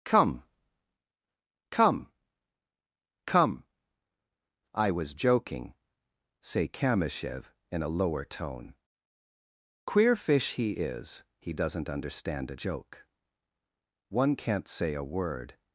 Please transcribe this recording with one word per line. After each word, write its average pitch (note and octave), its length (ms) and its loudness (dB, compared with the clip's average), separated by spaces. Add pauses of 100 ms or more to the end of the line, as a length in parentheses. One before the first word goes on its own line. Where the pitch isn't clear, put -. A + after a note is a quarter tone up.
"Come, A2 400 4 (1300)
come, F#3+ 420 2 (1120)
come... B2 400 2 (1080)
I G#2+ 180 2
was D#2+ 220 -2
joking!" A#2 640 0 (680)
say F2 260 -2
Kamyshev D#2 840 -2 (180)
in E2+ 120 -2
a D2+ 60 -2
lower D#2+ 360 0
tone. C2 500 -10 (1120)
"Queer A3+ 300 4
fish - 380 0
he A2+ 180 -2
is; C2 520 -6 (160)
he E2+ 140 -8
doesn't D#2+ 360 -2
understand C#2+ 640 -6
a C#2 60 -10
joke. - 520 -8 (1040)
One C3 260 2
can't G2+ 320 -2
say D#2+ 260 -2
a C#2+ 100 -4
word!" D2 520 -6 (200)